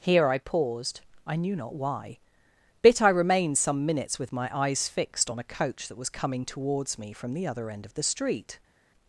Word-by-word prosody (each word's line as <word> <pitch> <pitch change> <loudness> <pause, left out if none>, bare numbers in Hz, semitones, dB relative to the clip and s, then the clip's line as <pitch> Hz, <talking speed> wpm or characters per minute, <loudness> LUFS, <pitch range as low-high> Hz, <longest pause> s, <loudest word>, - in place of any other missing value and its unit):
Here 175 -5 +6
I 130 0 +2
paused, 120 -1 -2 0.3
I - - -3
knew 180 +5 -2
not 170 - -8
why; 135 -7 -6 0.6
bit 235 0 +9
I 205 - +10
remained 180 -5 +4
some 145 -2 +2
minutes 150 -6 -1
with 135 -1 -8
my 125 0 -3
eyes 140 -1 +1
fixed - - 0
on - - -7
a - - -10
coach - - -4
that - - -14
was 125 +1 -4
coming 130 -4 -4
towards 140 0 -3
me 105 -2 -12
from 125 +3 -8
the 185 +3 -4
other 120 -8 -6
end 105 -1 -11
of 100 - -18
the 150 - -6
street. 270 - -1
140 Hz, 205 wpm, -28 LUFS, 125-170 Hz, 0.6 s, I